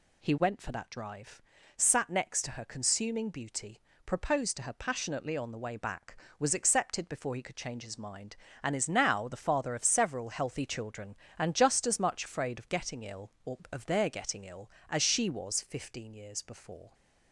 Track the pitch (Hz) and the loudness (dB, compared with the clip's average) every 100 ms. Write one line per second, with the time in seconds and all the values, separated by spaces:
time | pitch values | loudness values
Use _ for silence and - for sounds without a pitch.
0 | _ _ - 147 180 135 - 123 - - | _ _ 0 4 4 2 -6 -6 -6 -8
1 | 107 104 107 - _ _ - - - 247 | -8 -10 -14 -20 _ _ -20 2 6 6
2 | - 180 - - - 127 113 135 127 - | 4 0 2 -2 -2 -8 -8 0 2 2
3 | 226 226 220 156 110 - 104 - _ _ | 2 0 -4 -6 -8 -8 -10 -16 _ _
4 | - 180 - 294 233 - 127 - - 254 | -2 -2 2 2 2 -2 -6 -6 -4 -2
5 | - 139 147 156 117 113 120 117 113 92 | -2 -2 -2 -2 -4 -6 -6 -4 -4 -6
6 | - - - - 147 190 - - - - | -12 -20 -20 -2 0 2 4 4 4 -6
7 | 180 143 143 127 123 - 135 120 117 110 | -6 -4 -4 -4 -6 -10 -8 -8 -10 -10
8 | 104 98 104 - - - 139 139 151 202 | -8 -10 -14 -16 -20 -6 -2 0 2 4
9 | 262 104 120 - - 143 127 120 - - | 4 2 -2 -2 2 2 2 0 4 4
10 | 214 135 117 - 131 - 135 - 107 107 | 4 0 -6 -2 0 0 -2 -2 -4 -8
11 | 101 - - - 160 - 254 - 240 220 | -12 -14 -18 0 0 8 8 8 2 2
12 | 185 - - - 131 120 - - - 131 | 2 0 -6 -2 -2 -2 -2 -2 -2 -8
13 | 104 98 104 _ - 127 - 117 - 185 | -8 -10 -12 _ -8 -8 -8 -10 0 2
14 | 196 101 - 101 98 90 104 - - 156 | 2 -2 -6 -6 -10 -12 -14 -18 -4 2
15 | - - 220 117 92 - - 127 - 127 | 4 4 2 0 -2 -2 -2 -8 -8 -12
16 | 110 107 104 104 - 113 - 87 98 _ | -12 -14 -8 -8 -8 -16 -14 -16 -16 _
17 | _ _ _ | _ _ _